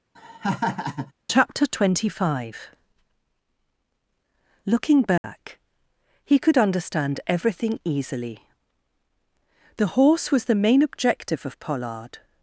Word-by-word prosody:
CHAPTER 290 - +3
twenty 200 -4 0
five 125 -7 -7 1.9
Looking 260 +6 +3
back, 185 -6 -4 0.7
he 285 -1 +5
could 315 +1 +2
understand 175 - 0
everything 220 +5 -1
easily. 130 -7 -5 1.3
The 210 -3 +1
horse 290 - +3
was 260 -4 +2
the 215 -4 +2
main 245 +6 +5
objective 245 - -1
of 135 - -9
Pollard. 120 -5 -8
190 Hz, 85 wpm, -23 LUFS, -, 1.9 s, he